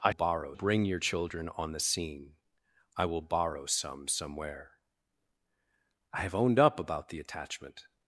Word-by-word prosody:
"I - - +7
borrow 85 -1 0
bring 105 +2 +2
your 95 -3 0
children 85 +1 -1
on 80 -1 -5
the 80 - -8
scene! 75 -4 0 0.6
I 95 - +3
will 85 -2 -2
borrow 85 0 -1
some 70 +1 -1
somewhere." 75 -1 -4 1.3
"I - - -2
have 95 0 -4
owned 120 +4 +5
up 150 +1 +9
about - - -5
the - - -9
attachment." 400 0 -10
85 Hz, 150 wpm, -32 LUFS, 75-95 Hz, 1.3 s, up